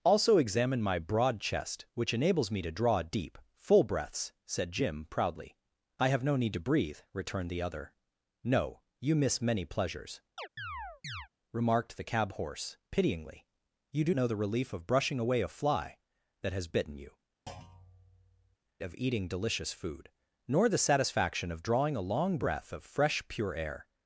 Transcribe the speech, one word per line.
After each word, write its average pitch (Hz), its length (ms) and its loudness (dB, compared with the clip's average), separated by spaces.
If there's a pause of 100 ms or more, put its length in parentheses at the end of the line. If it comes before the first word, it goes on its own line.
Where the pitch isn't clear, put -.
"Also 208 360 8
examine 120 420 2
my 98 160 2
broad 107 420 2
chest, - 540 -4
which 120 200 -2
enables 139 360 2
me 101 140 0
to 82 80 -2
draw 104 320 2
deep, 80 340 -4 (160)
full 196 300 6
breaths," 82 500 -4 (140)
said 87 240 -4
Jim, 87 340 -2
proudly. 85 500 -4 (440)
"I 131 80 4
have 131 160 2
no 143 120 2
need 117 180 2
to 90 60 -2
breathe," 90 380 0 (160)
returned 90 380 -4
the 87 100 -2
other. 76 320 -6 (500)
"No; 110 380 0 (180)
you 147 160 0
miss 135 280 2
many 113 200 0
pleasures," - 580 -6 (1300)
remarked 117 460 0
the - 60 -8
cab 107 280 0
horse, - 460 -8 (120)
pityingly. 90 560 -2 (460)
"You 151 100 0
do 151 120 2
know 127 140 2
the 117 100 0
relief 107 380 0
of 82 120 -8
brushing 131 320 2
away 120 220 2
a 87 80 0
fly 143 480 -2 (460)
that 95 100 -2
has 92 160 -4
bitten 73 300 -2
you, 69 180 -16 (1700)
of 90 140 -8
eating 120 300 -2
delicious 95 460 -2
food, - 380 -8 (360)
nor 175 220 4
the 185 100 2
satisfaction 117 720 2
of 82 140 -8
drawing 139 320 2
a 92 120 -4
long 156 300 0
breath 80 380 -2
of 78 100 -12
fresh, - 460 0
pure 98 260 -2
air. 78 320 -6 (180)